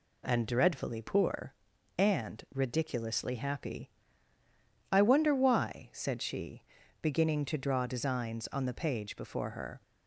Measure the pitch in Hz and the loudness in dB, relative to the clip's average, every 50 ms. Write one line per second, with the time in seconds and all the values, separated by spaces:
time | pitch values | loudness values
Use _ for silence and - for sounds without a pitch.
0 | _ _ _ _ - - 123 120 117 113 123 120 139 185 156 - - 123 120 113 | _ _ _ _ 0 2 2 2 2 2 2 4 4 4 4 0 -4 -4 -4 -6
1 | 113 - - 202 190 - - - - - _ _ _ _ _ _ _ _ _ - | -6 0 2 2 2 2 0 -4 -8 -12 _ _ _ _ _ _ _ _ _ 2
2 | 196 214 196 131 110 101 98 - - _ - 135 135 120 - 160 156 - - 120 | 2 4 2 2 -2 -4 -8 -12 -14 _ -2 -2 -2 0 0 -2 0 0 -2 -2
3 | 113 113 110 - - 120 127 110 127 139 143 - - - - - 135 - _ _ | -2 -2 -4 -4 -4 -4 -4 -2 -2 -4 -4 -4 -6 -8 -8 -8 -10 -12 _ _
4 | _ _ _ _ _ _ _ _ _ _ _ _ _ _ _ _ _ _ - 196 | _ _ _ _ _ _ _ _ _ _ _ _ _ _ _ _ _ _ 4 4
5 | 208 208 262 302 311 302 285 262 262 262 240 180 117 - - - 127 120 - - | 6 6 6 6 6 4 4 4 4 4 4 4 2 0 -4 -12 -16 -16 -14 -6
6 | - 143 123 - - - - 101 85 73 - 120 _ _ - - - - _ _ | -4 -4 -4 -2 -4 -4 -4 -4 -6 -6 -8 -14 _ _ -20 -20 -20 -20 _ _
7 | - 156 135 160 160 160 151 151 147 - - 139 131 139 135 127 123 123 131 120 | -4 -2 2 2 2 2 2 0 0 0 -2 -2 0 0 0 0 0 -2 -4 -2
8 | - 139 127 123 120 113 113 113 - - - 135 131 127 123 - - 160 131 110 | -2 0 0 0 -2 -2 -4 -6 -6 -4 -4 -2 -2 -2 -2 -2 -2 -2 0 -2
9 | 104 104 - - 117 - - 127 120 113 - 104 65 64 92 131 _ _ _ _ | -4 -6 -8 -10 -10 -6 -4 -4 -4 -4 -4 -6 -8 -8 -8 -12 _ _ _ _
10 | _ | _